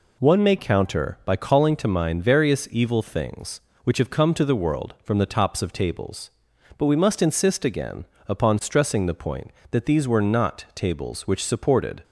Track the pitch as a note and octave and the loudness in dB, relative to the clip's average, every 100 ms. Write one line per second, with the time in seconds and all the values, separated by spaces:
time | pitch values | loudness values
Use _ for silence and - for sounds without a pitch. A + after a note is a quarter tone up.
0 | _ _ C3 F#3+ G3+ G3 - G2 F#2+ E2 | _ _ 4 4 4 2 2 2 2 -2
1 | C#2 - - F#2+ - C#3 D#3 D3+ A2 F2+ | -4 -6 -4 -4 2 2 4 0 0 0
2 | E2 E2+ G2 C#3+ D3+ C#3 - A#2 A#2+ A#2 | -2 -2 2 2 2 0 -2 -2 0 0
3 | - - B1+ - - - _ _ - A#2+ | -2 -6 -6 -10 -14 -14 _ _ -2 0
4 | B2 - D#3 D#3+ C#3+ B2 E2 C#2 - - | 0 2 2 2 0 0 0 -2 -6 -14
5 | - G#2 G2 - F#2+ - F2+ - F#2 - | -2 0 2 0 -2 -2 -8 -4 -4 -4
6 | - - - _ _ _ _ - D3 D3 | -12 -14 -18 _ _ _ _ -2 0 4
7 | G3+ - E3 - F#3+ - C3+ E2+ A#1+ G1+ | 2 2 0 2 0 0 -4 -4 -8 -10
8 | - _ - G2+ A2+ G#2 - D3 D3 A2 | -14 _ -8 0 2 2 0 -2 0 0
9 | F2+ D#2+ D#2 C2+ - _ - A#2+ - D3+ | -2 -2 -6 -8 -12 _ -4 -4 0 0
10 | C3 A2+ G2+ A#2 G#2+ - - - F#2+ D2+ | 2 2 2 2 0 -4 -18 -4 -4 -2
11 | B1+ A#1+ - F#2+ - A#2+ - B2+ D2 - | -6 -8 -4 -4 -2 -2 2 2 0 -10
12 | - | -18